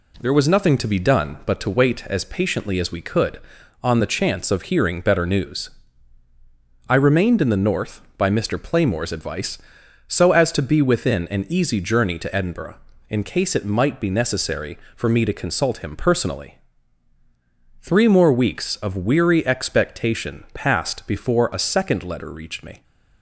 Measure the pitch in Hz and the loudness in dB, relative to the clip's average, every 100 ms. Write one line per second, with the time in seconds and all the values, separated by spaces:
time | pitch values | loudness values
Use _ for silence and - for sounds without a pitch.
0 | _ - 123 147 139 196 190 131 110 98 | _ -8 2 2 4 2 2 2 0 0
1 | 92 127 76 - - 98 - 98 127 117 | 2 2 0 -6 -4 -4 -2 2 2 0
2 | - 98 - - 117 - 104 92 85 92 | -6 -6 -6 -4 -4 -4 -4 -2 -2 -6
3 | - 175 98 - - - - _ 123 120 | -4 -2 -2 -4 -20 -20 -20 _ 0 2
4 | 104 - 190 95 - 95 - 180 92 85 | 2 0 -2 -2 -2 -4 0 0 0 0
5 | 104 92 87 98 71 - - - _ _ | 0 0 2 0 -2 -10 -14 -18 _ _
6 | - - _ _ - _ _ _ - 131 | -20 -20 _ _ -20 _ _ _ 0 4
7 | 143 151 220 233 131 101 104 87 110 - | 6 4 4 4 4 2 2 0 -6 -12
8 | - - 98 107 104 90 - 170 151 80 | -20 -2 0 2 -2 -8 -2 2 2 0
9 | 82 80 76 85 - - - - - _ | -4 -6 -8 -8 -8 -12 -18 -20 -20 _
10 | _ - 180 170 165 - 123 151 131 120 | _ 2 6 6 4 0 2 2 4 2
11 | 131 104 85 98 95 185 175 107 87 113 | 2 0 -2 -4 -2 -2 0 -2 0 0
12 | 104 82 - 98 92 82 78 - - - | 0 -2 -4 -4 -4 -8 -14 -16 -20 -20
13 | _ 107 101 180 190 135 101 104 143 135 | _ -4 -2 -2 0 -2 0 0 0 -2
14 | 101 98 123 101 - 76 76 76 - - | -2 -2 -2 -4 -4 -6 -8 -14 -20 -4
15 | 117 117 110 98 90 - 135 - 78 73 | 0 2 0 -4 -6 -2 -4 -4 -10 -2
16 | 175 170 90 69 71 _ _ _ _ _ | 0 0 -2 -6 -12 _ _ _ _ _
17 | _ _ _ _ _ _ _ - - 185 | _ _ _ _ _ _ _ -20 0 4
18 | 226 185 170 123 117 - - - 107 95 | 6 6 6 4 2 -2 -10 -6 -6 -4
19 | 92 156 170 165 127 127 - 120 101 - | 0 2 4 2 0 -4 0 0 0 -2
20 | 117 113 73 - - - 143 104 - - | -4 -2 -6 -12 -16 -6 -2 -2 -2 -10
21 | - 101 - 120 117 - - 190 190 101 | -6 -4 0 2 0 -2 -2 -2 0 -4
22 | 90 80 78 78 80 - - - _ _ | -4 -10 -10 -12 -12 -14 -14 -20 _ _
23 | _ _ | _ _